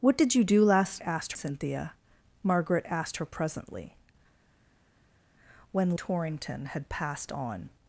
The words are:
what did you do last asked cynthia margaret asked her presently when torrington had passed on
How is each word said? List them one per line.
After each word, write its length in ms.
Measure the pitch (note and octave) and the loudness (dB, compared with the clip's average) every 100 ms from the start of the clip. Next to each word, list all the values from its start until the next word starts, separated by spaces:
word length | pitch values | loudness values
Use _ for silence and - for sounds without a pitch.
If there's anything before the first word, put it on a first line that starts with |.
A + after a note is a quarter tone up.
what 160 | B3 C4+ | 4 4
did 160 | C#4 | 4
you 100 | B3+ | 4
do 220 | G3 G#3 | 6 6
last 380 | G#3 F#3+ F#3 - | 8 6 4 -4
asked 300 | - E3 - - | -6 -6 -6 -8
cynthia 560 | - C#3 C#3+ C#3 D#3 - _ _ _ _ | -8 -6 -4 -4 -8 -12 _ _ _ _
margaret 420 | F#3+ F3+ D#3+ E3+ - | 2 2 2 0 0
asked 300 | E3+ D#3 - | -6 -4 -8
her 60 | |
presently 720 | D#3 - D#3 - - - - _ _ _ _ _ _ _ _ _ _ _ _ _ _ _ _ - - | -10 -4 -6 -6 -12 -12 -14 _ _ _ _ _ _ _ _ _ _ _ _ _ _ _ _ -20 -4
when 240 | F#3+ F#3 | 0 2
torrington 720 | E3+ - F3+ D#3+ D3+ - C3 C#3 | 0 -2 -4 -2 -6 -8 -8 -8
had 240 | D#3 D3 | -8 -8
passed 420 | - D3 D3 - | -6 -6 -6 -8
on 380 | - B2 G2 - _ | -6 -6 -8 -12 _